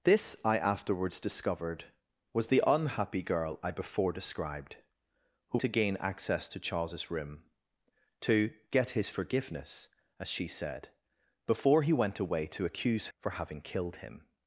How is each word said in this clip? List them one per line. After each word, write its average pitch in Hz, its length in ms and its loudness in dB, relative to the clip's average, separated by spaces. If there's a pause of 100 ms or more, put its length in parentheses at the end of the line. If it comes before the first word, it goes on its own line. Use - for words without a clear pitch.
This, 208 400 6
I 110 140 4
afterwards 92 600 0
discovered, 85 680 -2 (480)
was 113 140 0
the 131 180 6
unhappy 131 560 0
girl 82 400 -2
I 90 100 -4
before 92 400 0
described, 76 640 -6 (720)
who 123 100 0
to 123 100 4
gain 104 320 0
access - 480 -2
to - 100 -8
Charles's 85 520 -4
room, 76 340 -8 (760)
to 107 320 2 (180)
'get 127 200 2
his 107 180 0
forgiveness,' - 800 -4 (300)
as 90 100 -4
she - 180 0
said, 71 420 -6 (580)
'before 139 360 4
he 156 100 2
went 110 260 2
away 82 280 0
to - 180 -2
accuse 113 520 0
for - 140 -6
having 78 300 -8
killed 90 360 -6
him.' - 300 -16 (180)